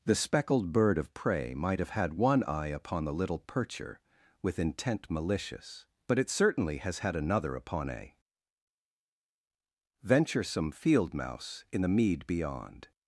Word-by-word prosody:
The 110 - +4
speckled 135 - +2
bird 105 0 +5
of 75 - -4
prey - - -1
might 90 +8 -1
have 90 - -3
had - - -1
one - - +5
eye 75 +1 -3
upon 75 +2 -4
the 75 - -3
little 85 +1 -2
percher, - - -6 0.4
with - - -2
'intent 80 -3 -2
malicious,' 85 +5 -4 0.2
but 125 - +3
it 130 - +3
certainly 140 - +2
has - - -5
had - - -2
another 65 - 0
upon 65 - -5
a. - - -12 1.9
venturesome 130 - +2
field 70 - +3
mouse 65 0 -7
in 95 - 0
the 90 - +2
mead 100 -2 +3
beyond. 75 -8 -5
85 Hz, 145 wpm, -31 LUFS, 75-105 Hz, 1.9 s, bird